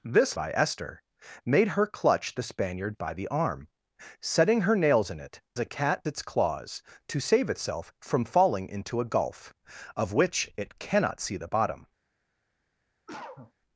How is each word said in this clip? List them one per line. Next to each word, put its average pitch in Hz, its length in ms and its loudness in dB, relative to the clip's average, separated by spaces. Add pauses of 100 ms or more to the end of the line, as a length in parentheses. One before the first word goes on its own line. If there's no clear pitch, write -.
This 190 320 4
by 78 180 -4
Esther, - 500 0 (440)
made 180 240 4
her 202 160 2
clutch - 480 0
the 123 80 -4
Spaniard 95 560 -4
by 85 160 -6
the 92 140 -6
arm, 123 420 -2 (500)
setting 202 420 4
her 208 140 4
nails 143 340 4
in 85 80 -8
it 69 220 -14 (180)
a 117 80 0
cat 143 420 -2
its - 160 -6
claws 78 580 -2 (280)
to 147 100 -4
save 220 320 2
itself 87 540 -6
from 120 240 0
falling 120 420 2
into 104 320 -6
a 120 60 -2
gulf 90 480 -2 (420)
of 107 160 -2
which 170 460 0
it - 200 -10
cannot - 420 0
see 98 180 -6
the 76 100 -10
bottom. 80 380 -2 (1900)